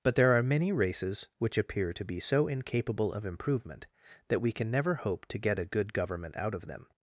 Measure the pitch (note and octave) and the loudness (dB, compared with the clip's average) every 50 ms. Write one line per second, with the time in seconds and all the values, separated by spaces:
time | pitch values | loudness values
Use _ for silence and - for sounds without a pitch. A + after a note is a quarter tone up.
0 | _ C3+ B2 C#3 B2+ B2+ B2 A#2+ A#2+ C3 C#3+ D3+ E3+ G3 G3+ C#3 G2 F#2 F2+ - | _ 4 6 6 6 8 6 6 4 4 2 2 2 2 2 2 2 2 2 -2
1 | F#2 F#2 G2+ - - _ _ _ A#2+ A2+ - A2 G2+ - - G#2 F#2+ E2+ E2+ - | -4 -4 -4 -6 -10 _ _ _ -2 0 2 0 -2 0 -2 -2 -2 -2 -2 -6
2 | G2 F2+ F2+ F2 - - C3+ C#3+ D3+ - C#3 C3 B2+ - - A#2 A2+ - A2 G2 | -6 -6 -6 -6 -2 0 2 2 2 0 -2 -4 -4 -2 -2 -2 0 -2 -2 0
3 | G#2+ G2 - G#2 A2 G2 F2 - - C#3+ C#3+ A#2 - D#2+ C#2+ - - _ _ _ | -2 -2 -2 -4 -6 -6 -8 -4 -2 0 0 0 -2 -8 -14 -14 -16 _ _ _
4 | _ - - - _ _ A2+ - A#2 A#2 A2 - A2+ A2 A#2+ C3+ C#3+ F3 F3 - | _ -20 -20 -20 _ _ 0 2 2 0 0 0 -2 0 0 0 2 0 -2 0
5 | - G#2 F2+ - - _ - G#2 G#2+ G#2 G#2 G2 F2 E2+ - G#2+ G2+ G2+ - G2+ | -2 -4 -4 -4 -6 _ -8 -2 0 0 0 0 -2 -2 0 0 0 0 -2 -2
6 | F2+ F2+ F#2 E2+ E2+ D#2 - - F#2 A2 G#2 F2 E2 D#2+ C#2 G1+ G1+ _ _ _ | -2 -2 -4 -6 -8 -8 -6 -4 -4 -4 -4 -6 -8 -10 -12 -14 -14 _ _ _
7 | _ | _